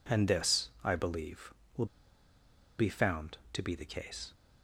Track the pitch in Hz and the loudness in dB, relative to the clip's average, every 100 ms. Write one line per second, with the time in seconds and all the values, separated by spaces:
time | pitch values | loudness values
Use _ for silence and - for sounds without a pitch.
0 | - 113 98 90 - - - - - 90 | 2 4 6 4 4 0 -2 -6 -2 0
1 | 90 85 78 90 - - _ - 117 - | 0 -2 -6 -10 -16 -20 _ -4 -4 -6
2 | - _ - - - - - - 107 - | -20 _ -20 -20 -20 -20 -18 0 0 4
3 | 104 80 78 - - - 95 82 76 - | 2 2 -6 -14 -8 -4 -4 -4 -6 -10
4 | - - - - _ - | -10 -12 -14 -16 _ -20